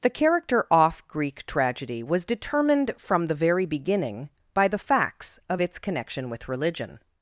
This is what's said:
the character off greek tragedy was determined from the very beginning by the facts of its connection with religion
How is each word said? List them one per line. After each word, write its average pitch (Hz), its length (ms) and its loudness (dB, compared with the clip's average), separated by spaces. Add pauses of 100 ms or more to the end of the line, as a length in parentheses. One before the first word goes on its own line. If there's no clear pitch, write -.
the 254 80 2
character 311 600 2
off 165 360 4
greek 147 380 -6
tragedy 123 560 -2
was 160 240 -2
determined 294 720 0
from 175 300 0
the 156 80 0
very 170 320 2
beginning 143 640 -2 (240)
by 196 120 4
the 196 120 -2
facts - 640 -2 (100)
of 180 120 -2
its 175 200 -2
connection 131 500 -6
with 117 180 -10
religion 131 520 -4 (220)